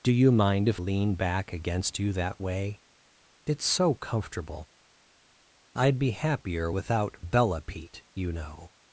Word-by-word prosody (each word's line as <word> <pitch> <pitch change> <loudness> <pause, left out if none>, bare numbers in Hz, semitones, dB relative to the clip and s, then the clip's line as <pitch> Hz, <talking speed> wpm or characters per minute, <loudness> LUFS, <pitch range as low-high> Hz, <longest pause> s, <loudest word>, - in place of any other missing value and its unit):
Do 125 - +4
you 130 +2 +7
mind 100 -2 +4
if 105 -6 +2
lean 100 +2 0
back 95 +2 -2
against 90 +3 -2
you 100 0 -1
that 90 +2 -3
way? 95 +2 -4 0.7
It's 150 0 -1
so 175 -6 +4
comfortable. 110 -3 -6 1.1
I'd 130 +1 +4
be 135 -1 +1
happier 95 - -2
without 95 -1 -2
Bella, 110 -10 +3
Pete, - - -13
you 90 -2 -4
know." 75 -2 -11
100 Hz, 140 wpm, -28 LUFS, 90-120 Hz, 1.1 s, you